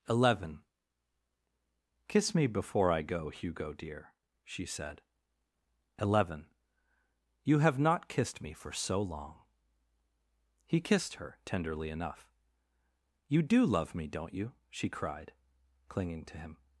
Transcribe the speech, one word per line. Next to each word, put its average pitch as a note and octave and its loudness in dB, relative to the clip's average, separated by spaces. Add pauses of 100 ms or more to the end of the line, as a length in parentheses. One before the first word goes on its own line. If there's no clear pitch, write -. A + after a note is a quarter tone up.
Eleven A#2 2 (1400)
Kiss - 2
me D#3 4
before G2 2
I D#2+ 2
go, D#2+ -4
Hugo D#2+ -6
dear," D2+ -14 (280)
she - -10
said. D2+ -10 (1000)
Eleven G2+ 2 (960)
You D3 4
have D3 4
not D#3+ 2
kissed - -2
me D#2 2
for - -12
so - 0
long!" D#2 -6 (1200)
He E3 2
kissed - 0
her, - -12
tenderly D#2+ -2
enough." D#2+ -8 (960)
You D#3+ 4
do A#3+ 4
love F#2+ 2
me, D#2+ -4
don't D#2+ -6
you?" G#2 -4 (180)
she - -4
cried, D#2 -6 (540)
clinging E2+ -4
to - -14
him. D#2+ -14 (240)